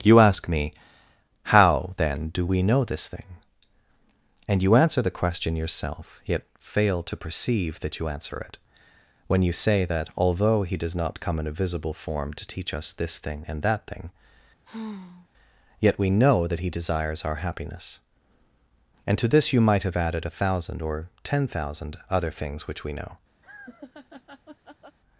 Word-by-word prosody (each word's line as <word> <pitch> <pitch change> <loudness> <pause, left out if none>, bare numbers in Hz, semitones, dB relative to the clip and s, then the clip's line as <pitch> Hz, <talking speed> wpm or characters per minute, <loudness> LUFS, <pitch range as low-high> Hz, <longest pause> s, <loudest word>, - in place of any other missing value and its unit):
"You 115 +2 +10
ask 105 -4 +7
me, 75 -3 -2 0.7
How, 95 0 +6
then, 80 -1 -2
do 90 +2 -2
we 95 +1 +1
know 120 +8 +3
this - - -1
thing? 95 -3 -14 1.1
and 95 -2 +1
you 95 +4 +6
answer 145 +2 +5
the 120 - -1
question 85 -2 -2
yourself, 80 0 -3
yet - - -2 0.2
fail 100 -5 -1
to 85 - -5
perceive 85 0 +1
that - - -5
you 80 - -3
answer 75 -1 -6
it, - - -13 0.7
when 95 -1 +3
you 90 -1 +2
say 100 +2 +5
that 85 -3 -4
although 100 +4 +2
he 90 - -4
does 85 +1 -4
not 85 -3 -4
come 85 -2 -3
in 80 - -5
a 75 - -5
visible 85 -2 -2
form 75 -2 -6
to - - -10
teach - - -6
us 75 - -2
this - - -1
thing 75 +1 -9
and 75 -2 -8
that 110 0 0
thing, 90 -2 -12 1.7
yet - - +4
we 100 -1 +1
know 105 -3 +4
that 85 -2 -3
he 90 +1 -3
desires 80 -2 -2
our 75 -1 -4
happiness; 85 +1 -8 1.1
and 100 - +2
to 115 - +1
this 150 +2 +5
you 125 - +5
might 105 -3 +4
have 95 -4 -3
added 85 -1 -2
a 85 -1 -7
thousand 90 -1 -2
or 80 +1 -5 0.2
ten 145 -1 0
thousand 75 - -6
other 90 -4 -1
things 75 -1 -8
which - - -8
we 75 - -7
know. 75 - -11
85 Hz, 165 wpm, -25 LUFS, 80-100 Hz, 1.7 s, You